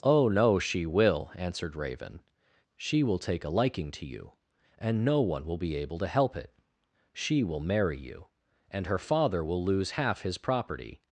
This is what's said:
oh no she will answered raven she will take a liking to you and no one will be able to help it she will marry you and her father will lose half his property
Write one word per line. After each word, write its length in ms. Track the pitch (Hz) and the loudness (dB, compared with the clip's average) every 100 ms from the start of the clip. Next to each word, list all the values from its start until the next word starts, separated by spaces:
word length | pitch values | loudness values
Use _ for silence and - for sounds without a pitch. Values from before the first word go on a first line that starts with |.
oh 240 | 131 151 123 | 6 6 6
no 320 | 98 117 95 | 6 6 4
she 260 | - 92 | 2 -2
will 460 | 82 87 110 76 69 | 2 4 6 4 -4
answered 400 | - 90 - 85 | -6 -6 -4 -8
raven 460 | 76 71 62 - 85 _ _ _ _ _ | -6 -6 -6 -12 -14 _ _ _ _ _
she 280 | _ - 151 | _ -2 0
will 160 | 131 92 | 2 0
take 240 | - 85 | -2 -4
a 60 | 76 | 0
liking 420 | 90 131 98 76 | 0 0 -2 -8
to 140 | - | -8
you 280 | 71 55 50 _ _ _ _ _ | -12 -12 -14 _ _ _ _ _
and 240 | 113 113 | -2 2
no 160 | 120 147 | 2 2
one 240 | 107 71 | 2 -2
will 140 | 78 85 | -4 -4
be 160 | 87 | -2
able 240 | 73 71 82 | -4 -6 -6
to 80 | 92 | -2
help 280 | 120 131 | 2 0
it 180 | 80 - _ _ _ _ _ _ | -2 -12 _ _ _ _ _ _
she 300 | - - 151 | -10 0 2
will 160 | 98 76 | 2 -2
marry 400 | 80 107 92 69 | 0 2 2 -2
you 280 | 65 - - _ _ _ _ | -10 -16 -18 _ _ _ _
and 160 | 98 90 | -8 -2
her 100 | 98 | -4
father 460 | - 156 143 90 | 0 0 2 0
will 200 | 80 90 | -2 -2
lose 280 | 90 95 95 | 0 0 0
half 320 | - 131 98 | -2 -2 -2
his 160 | 95 90 | -4 -4
property 640 | - 127 - 69 55 - _ | -2 -2 -4 -10 -10 -16 _